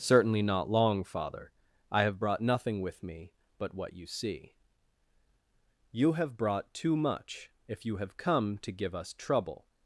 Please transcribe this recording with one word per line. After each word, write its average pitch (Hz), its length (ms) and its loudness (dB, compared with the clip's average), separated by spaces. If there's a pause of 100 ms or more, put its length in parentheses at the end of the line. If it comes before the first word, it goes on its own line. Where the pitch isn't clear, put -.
'Certainly 110 400 6
not 98 260 2
long, 107 360 4
father. - 480 -8 (400)
I 104 120 2
have 101 180 0
brought 104 200 0
nothing 117 400 0
with 92 220 -8
me 82 300 -12 (240)
but 98 160 -6
what 90 220 -8
you 87 100 -14
see.' - 500 -8 (1400)
'You 135 220 2
have 156 240 -4
brought 104 380 -2
too 160 200 0
much, - 560 -4 (160)
if - 200 -8
you 107 100 -2
have 95 220 -8
come 110 400 0
to - 120 -10
give 92 240 -4
us 85 200 -8
trouble.' 95 520 -2 (180)